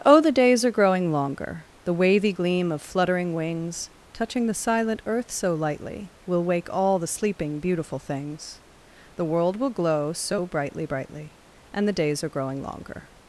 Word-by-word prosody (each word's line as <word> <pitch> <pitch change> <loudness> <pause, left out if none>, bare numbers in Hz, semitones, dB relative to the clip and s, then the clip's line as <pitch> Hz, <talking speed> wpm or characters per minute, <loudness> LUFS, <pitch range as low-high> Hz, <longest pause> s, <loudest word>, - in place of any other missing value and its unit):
Oh, 290 +3 +11
the 320 -1 +5
days 250 -2 +6
are 245 - +4
growing 185 -5 +4
longer, 145 +2 -4 0.2
The 175 - 0
wavy 195 +4 +4
gleam 180 -1 0
of 150 -2 -4
fluttering 180 -1 0
wings, 165 +1 -4 0.2
Touching 230 +1 -2
the 215 - -1
silent 225 0 0
earth 235 +2 -2
so 180 -4 0
lightly, 155 +4 -5 0.2
Will 175 -1 +1
wake 175 -1 -1
all 190 0 +2
the 165 - -4
sleeping, 165 -6 -2
beautiful 165 -6 -2
things, 145 +2 -9 0.6
The 175 - -2
world 170 +4 +1
will 275 +3 -1
glow 160 -7 0
so 180 +2 -2
brightly 155 -3 -4
brightly; 150 +1 -8 0.4
And 205 +1 0
the 205 - +1
days 150 -4 0
are - - -3
growing 135 -1 -5
longer. - - -12
175 Hz, 170 wpm, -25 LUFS, 155-205 Hz, 0.6 s, Oh